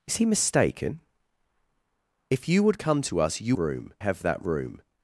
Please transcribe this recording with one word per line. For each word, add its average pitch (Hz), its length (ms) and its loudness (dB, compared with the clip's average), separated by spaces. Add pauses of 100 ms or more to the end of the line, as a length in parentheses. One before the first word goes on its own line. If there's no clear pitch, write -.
Is - 100 -4
he 226 80 2
mistaken? 156 720 2 (1300)
If - 180 -2
you 185 160 4
would 208 160 4
come 147 260 0
to 85 160 -2
us, 78 220 0
you 120 140 2
room 67 440 -4
have 98 220 -2
that 87 220 -2
room." 71 380 -4 (220)